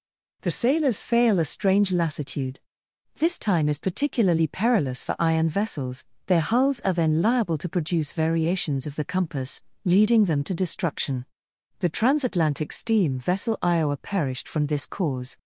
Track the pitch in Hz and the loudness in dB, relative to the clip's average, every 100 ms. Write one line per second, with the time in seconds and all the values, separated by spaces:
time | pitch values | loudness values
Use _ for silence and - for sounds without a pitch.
0 | _ _ _ _ 180 - 233 311 302 208 | _ _ _ _ -4 0 2 2 0 0
1 | - 233 240 190 156 - 196 196 196 180 | 0 2 4 4 0 0 2 2 2 0
2 | 165 - 139 143 131 135 _ _ _ _ | 0 -2 -4 -4 -4 -6 _ _ _ _
3 | _ - 339 - - 175 147 147 185 - | _ -2 -2 0 0 2 2 0 -2 -2
4 | 294 - 190 165 160 - 226 226 139 127 | -2 2 2 2 0 0 0 2 0 -4
5 | - - 165 160 160 175 214 - 127 127 | -4 0 0 2 2 0 -2 -2 -4 -6
6 | - - - 170 156 240 269 269 196 170 | -12 -20 0 0 2 2 2 0 -2 2
7 | 160 156 202 247 196 156 175 180 156 170 | 2 2 2 0 -2 -2 -2 -4 0 -2
8 | 151 - 160 165 160 185 - 139 147 143 | -2 -2 0 0 0 -2 -2 -2 -2 -6
9 | 147 185 180 139 127 - - - 175 185 | -2 -2 -2 -4 -4 -6 -10 -6 2 4
10 | 214 233 190 143 139 175 185 - 165 - | 4 4 4 0 -2 -2 -2 0 -4 -2
11 | - 131 127 _ _ _ _ _ 175 - | -4 -4 -6 _ _ _ _ _ -4 0
12 | 240 294 - - 156 143 156 - - 220 | 0 2 0 0 0 0 -4 -4 0 2
13 | 160 131 151 190 - 220 175 170 151 143 | 2 0 -2 -2 -2 -2 0 2 0 -2
14 | - 196 139 127 - 151 147 147 - - | -4 -2 -2 -4 -4 -2 0 -2 -4 -2
15 | 165 127 127 - | -2 -2 -6 -10